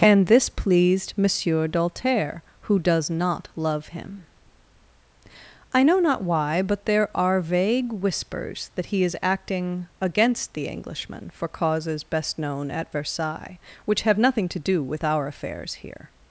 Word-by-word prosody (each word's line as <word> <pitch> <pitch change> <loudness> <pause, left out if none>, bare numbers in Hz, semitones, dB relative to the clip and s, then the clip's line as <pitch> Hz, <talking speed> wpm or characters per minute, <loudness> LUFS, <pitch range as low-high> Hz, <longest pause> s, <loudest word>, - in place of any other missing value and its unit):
And 205 -2 +8
this 240 +6 +6
pleased 185 0 +2
Monsieur 170 -5 +2
Doltaire, 170 - -1 0.2
who 205 -2 +2
does 165 -3 +2
not 175 +1 -2
love 155 -2 -3
him. 180 +2 -12 1.5
I 255 0 +6
know 340 +7 +6
not 290 - +2
why, 165 -1 +1
but 200 +1 -2
there 210 -1 +3
are 185 +1 +3
vague 200 +8 +1
whispers 200 -3 -4
that 180 - -4
he 195 -2 +1
is 175 -1 0
acting 185 -2 -2
against 215 +7 +2
the - - -5
Englishman - - -9
for - - -5
causes 160 -2 -2
best 160 -1 -3
known 145 -2 -4
at 165 - -5
Versailles, 155 +4 -5 0.3
which 210 -1 +1
have 210 -2 +3
nothing 225 -5 +3
to 180 - -5
do 175 0 0
with 155 +5 -6
our 155 -2 +1
affairs 145 - -8
here. - - -16
180 Hz, 150 wpm, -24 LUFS, 160-205 Hz, 1.5 s, And